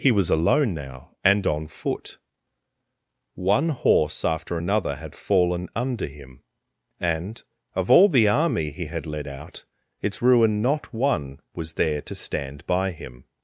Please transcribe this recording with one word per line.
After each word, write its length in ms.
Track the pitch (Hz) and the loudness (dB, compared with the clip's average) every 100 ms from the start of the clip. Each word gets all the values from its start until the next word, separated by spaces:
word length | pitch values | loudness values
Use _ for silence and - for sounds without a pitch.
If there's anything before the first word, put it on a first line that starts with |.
He 100 | 139 | 4
was 200 | 104 85 | 4 4
alone 420 | 80 87 135 127 | 2 4 2 2
now, 380 | 80 67 65 69 _ | -2 -6 -10 -14 _
and 220 | 95 104 | 2 4
on 220 | 92 78 78 | 2 0 -4
foot. 500 | - 139 - - - _ _ _ _ _ _ _ _ _ _ _ | -6 -4 -4 -8 -20 _ _ _ _ _ _ _ _ _ _ _
One 340 | - 92 107 165 | -4 2 2 2
horse 560 | 139 127 92 76 - | 0 4 4 2 -2
after 320 | 87 80 - 85 | -2 -2 -2 -4
another 400 | 87 104 82 71 | 0 0 0 -6
had 180 | 78 | -8
fallen 540 | - - 98 87 87 87 110 | -12 2 4 4 0 -4 -4
under 300 | 131 117 80 | -4 -4 -6
him, 340 | 71 65 64 _ _ _ _ _ _ | -8 -14 -16 _ _ _ _ _ _
and 400 | 87 80 92 113 _ _ _ 95 | -2 -2 -4 -10 _ _ _ -4
of 140 | 95 | 4
all 180 | 143 196 | 6 6
the 180 | 143 104 | 4 2
army 460 | 120 160 107 76 | 2 0 -2 -4
he 140 | 73 78 | -6 -6
had 200 | 82 76 | -6 -4
led 220 | 76 69 | -6 -6
out 380 | 67 80 - _ _ _ _ | -8 -12 -16 _ _ _ _
its 220 | 107 - | -6 0
ruin 400 | 123 120 113 107 | 4 4 4 2
not 320 | 120 147 - | 0 -2 -6
one 480 | 110 135 98 69 67 _ | -4 0 0 -4 -12 _
was 200 | - 80 | -8 -8
there 260 | - 82 73 | -6 -4 -4
to 160 | - - | -6 -8
stand 500 | - 78 69 71 - | -4 -6 -6 -10 -4
by 260 | 90 95 | -2 -2
him. 340 | 78 69 62 - _ | -6 -12 -14 -20 _